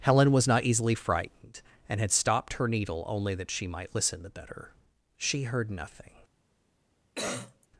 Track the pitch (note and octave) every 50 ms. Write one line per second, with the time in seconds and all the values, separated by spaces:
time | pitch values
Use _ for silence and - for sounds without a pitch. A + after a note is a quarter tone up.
0 | - C#3 C3 C3+ C#3 C#3+ C3+ C3 A#2+ B2+ A#2 A#2+ - B2 A#2 A2+ A2+ A#2 A#2 -
1 | - - F2 E2+ F#2 - _ _ - - - - _ - - _ _ - G#2+ G#2
2 | A2 G2+ - - - A2+ A2 B2+ - - - - C3 A#2 A2+ A2 G2+ - E2 E2
3 | E2+ - A2 G2+ G2+ G2+ F#2+ F#2 F#2 - - - G2+ F2+ E2+ E2+ F#2 - - A2+
4 | - - - E2+ - G2 _ E2+ D#2+ - - - - - _ _ _ _ _ _
5 | _ _ _ _ - - - C#3+ C3+ A#2 B2 B2 A2+ G#2+ G2+ E2+ D2 - - -
6 | - - _ - - _ _ _ _ _ _ _ _ _ _ _ _ _ _ _
7 | _ _ _ - D#5 D5+ - - - - _ _ _ _ _